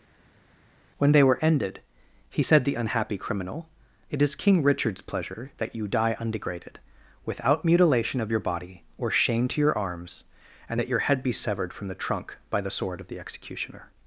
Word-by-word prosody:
When 145 0 +4
they 145 -2 +8
were 130 -1 +5
ended, 155 -11 +1 0.5
he - - +1
said 155 -2 +6
the 140 - +1
unhappy 115 -2 -1
criminal, 100 - -6 0.4
"It 145 - -4
is 145 -1 +3
King 195 -2 +4
Richard's 135 -8 +2
pleasure 130 +5 -7
that 110 - -5
you 110 -2 -4
die 115 +2 +1
undegraded 110 -6 -5 0.5
without 145 +4 0
mutilation 165 -8 +4
of 110 -1 -4
your 110 -1 +1
body, 90 -1 -6
or - - -2
shame 120 +2 +3
to 150 - -2
your 150 -6 +3
arms 90 -3 -4 0.4
and - - -1
that - - 0
your - - +1
head 140 -3 +2
be 130 - 0
severed 100 -6 0
from 100 - -8
the 95 - -6
trunk - - -4
by - - +1
the 95 -1 -4
sword 95 -1 -2
of 90 - -19
the - - -9
executioner." - - -8
115 Hz, 185 wpm, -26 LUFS, 95-145 Hz, 0.5 s, they